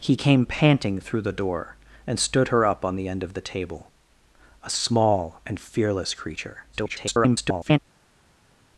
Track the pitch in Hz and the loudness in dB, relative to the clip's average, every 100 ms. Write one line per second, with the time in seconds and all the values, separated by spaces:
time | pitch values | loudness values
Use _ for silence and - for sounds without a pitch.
0 | - 131 143 135 117 - 151 139 104 95 | 0 2 4 4 2 4 4 4 2 -6
1 | - 117 104 92 95 85 - - - - | -4 -4 -4 -4 -4 -4 -8 -16 -20 -14
2 | - 113 - 135 127 120 107 92 95 95 | -6 -4 0 2 4 4 2 2 -2 -4
3 | 95 95 90 95 - 98 87 80 - _ | -6 -6 -6 -8 -8 -8 -8 -10 -16 _
4 | _ _ _ _ _ _ - - - 117 | _ _ _ _ _ _ -8 -4 0 2
5 | 110 98 82 - - 98 - - 107 95 | 4 2 -2 -10 -10 -10 -6 -2 0 -2
6 | 82 - 80 80 - - - - 107 - | -4 -8 -10 -10 -12 -16 -12 -8 -8 -6
7 | - 117 120 117 - 92 - 151 _ _ | -2 4 4 4 0 -4 2 0 _ _
8 | _ _ _ _ _ _ _ | _ _ _ _ _ _ _